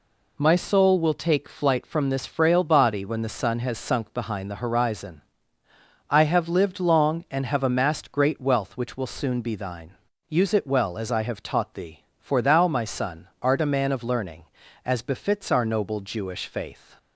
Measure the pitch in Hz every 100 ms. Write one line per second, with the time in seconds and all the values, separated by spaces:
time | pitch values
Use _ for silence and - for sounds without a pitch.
0 | _ _ _ - 147 175 - 196 190 185
1 | 160 151 170 147 - - 143 127 _ 160
2 | 139 135 - - 165 175 156 151 123 104
3 | 98 113 113 - 123 117 123 117 - 123
4 | 110 123 101 101 98 104 123 117 120 107
5 | 95 80 _ _ _ _ _ _ _ _
6 | _ 147 156 175 165 175 196 185 175 160
7 | 151 165 - 135 131 139 131 127 139 156
8 | - - 143 - 131 120 95 - 123 -
9 | 131 - 135 123 117 101 95 87 82 -
10 | _ _ _ 156 196 208 - 135 98 87
11 | 113 117 110 110 - 127 107 - 85 80
12 | _ _ - 135 120 160 180 135 113 -
13 | 98 82 90 _ 127 135 147 139 139 131
14 | 120 123 95 78 87 _ - _ - 123
15 | - 127 - 202 - 139 113 110 101 107
16 | 98 113 95 90 - 107 80 - _ -
17 | _